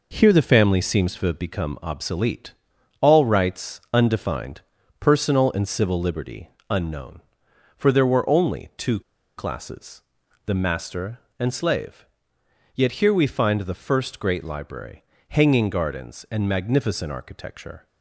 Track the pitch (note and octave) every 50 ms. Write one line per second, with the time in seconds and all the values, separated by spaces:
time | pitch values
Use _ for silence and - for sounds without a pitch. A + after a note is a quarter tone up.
0 | _ _ - - - G#3+ G3 E3 - - C3 A2+ G#2+ G2+ G2 F#2 F2+ - - G#2+
1 | F#2 F2 - - - F2+ D#2 - F2+ E2 - - E2+ D2+ C#2+ - - E2+ D2+ D2+
2 | - - F2 E2+ G#2+ A#2+ D#2 - - - _ _ _ _ _ _ _ _ _ _
3 | - C#3+ D#3 D#3+ C#3 A#2 G#2+ G2 F#2 F#2 F#2 - - - - - _ _ - A#2+
4 | A#2+ A2+ A2 G#2+ - G2 D#2+ B1+ A1+ C2 - - _ _ _ _ _ _ _ _
5 | - D3 D3+ D3 - - C#3 C3+ C3 B2+ - G2 G2+ - - - A2 F2+ F2+ F2
6 | F2 F2+ D#2 D#2 C#2+ B1 A1+ - F2+ _ _ _ _ _ G#2 F#2+ E2+ D#2+ D#2 C#2+
7 | C2 - - F2 _ _ _ _ _ _ _ _ _ _ _ _ - C#3+ B2 C3+
8 | C3+ B2+ B2+ B2+ - - D3 E3+ F3+ C3+ D#2+ A#1 - - _ - - - A#2 G#2
9 | - _ _ _ _ _ _ - - F#2 B1 - - - - - - - - -
10 | _ _ _ _ _ _ _ _ _ - G2 F#2+ F#2 F2+ E2+ E2 - - - F2+
11 | F2+ G#2 A#2+ - _ _ _ _ A#2 B2+ B2+ - E3+ E3+ C#3+ E2+ - - - -
12 | _ _ _ _ _ _ _ _ _ _ _ _ _ _ _ - B2+ B2 - -
13 | G#3 G#3 G#3 F#3 D3+ C3 - - A#2+ G#2+ G#2 G#2 G2 F2 F#2 - - - C#3 C3
14 | B2+ - - - - G2 F2+ F2+ - D#2+ D2+ D2 D2 _ C#2 A#1+ G1+ A#1 - -
15 | _ _ _ _ _ _ - D3+ D3+ D3+ C#3 B2 A2 G2+ F2 F2+ E2 D2+ C2+ C2
16 | B1+ A#1+ - - - _ A2+ G#2+ G2+ G2 G2 F#2+ F#2 G#2+ B2+ C#3+ - A2+ - -
17 | F2+ D2+ C#2+ B1 - - - - - - _ - - - - - _ _ _ _